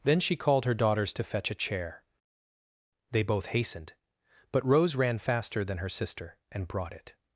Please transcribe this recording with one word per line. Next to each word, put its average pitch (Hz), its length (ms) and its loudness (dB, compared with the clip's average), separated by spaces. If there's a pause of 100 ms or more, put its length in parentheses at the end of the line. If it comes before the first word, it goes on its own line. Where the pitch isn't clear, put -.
Then 151 160 4
she 180 160 0
called 135 300 2
her 123 80 2
daughters 107 400 2
to 117 100 -4
fetch - 280 -4
a 107 40 -6
chair. 87 480 -6 (1080)
They 110 120 4
both 101 240 0
hastened, 101 460 -2 (580)
but 131 140 0
Rose 147 300 4
ran 127 220 2
faster 113 460 -2
than 95 140 -4
her 92 120 -4
sister - 480 -4 (140)
and 92 160 -6
brought 87 260 -6
it. - 220 -20 (200)